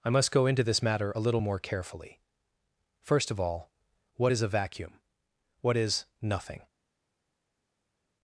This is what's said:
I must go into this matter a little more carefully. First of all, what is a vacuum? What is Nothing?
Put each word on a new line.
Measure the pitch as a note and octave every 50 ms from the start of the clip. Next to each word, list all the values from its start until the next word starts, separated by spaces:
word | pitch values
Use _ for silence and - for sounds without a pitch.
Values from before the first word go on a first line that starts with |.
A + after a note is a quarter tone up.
| -
I | A#2+
must | A#2+ C3+ C3 -
go | - C#3 C3
into | C3 C3+ B2+ B2
this | A#2 A2 -
matter | - A2+ A2 G#2 G#2 G2+
a | G2+ A2
little | G#2+ A#2+ A#2 A#2
more | G#2 G#2 G2
carefully. | F#2 - - G#2+ F#2+ F2+ - - F2 - - - _ _ _ _ _ _ _ _ _ _ _ _ _ _ _ _ _
First | _ - D3 C#3+ - -
of | A#2 G2
all, | F#2 F2 E2+ E2+ - _ _ _ _ _ _ _ _ _ _
what | - A#2+ B2+
is | B2+ A2
a | A2+ G2+
vacuum? | G#2 G#2 G2 F#2 - - F2+ - - _ _ _ _ _ _ _ _ _ _ _ _ _
What | - B2 A#2+
is | A#2 A2+ G#2+ G2+ - - _ _ _
Nothing? | - G#2+ G2+ F#2 - - C#2+ - - _ _ _ _ _ _ _ _ _ _ _ _ _ _ _ _ _ _ _ _ _ _ _ _ _ _ _ _ _ _ _ _ _ _